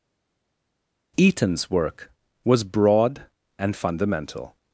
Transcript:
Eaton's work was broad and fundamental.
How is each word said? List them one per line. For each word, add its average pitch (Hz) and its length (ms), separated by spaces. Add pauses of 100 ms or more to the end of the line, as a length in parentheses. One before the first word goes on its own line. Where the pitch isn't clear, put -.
(1160)
Eaton's 113 540
work 82 400 (320)
was 117 220
broad 107 640 (300)
and 98 200
fundamental. 85 800 (160)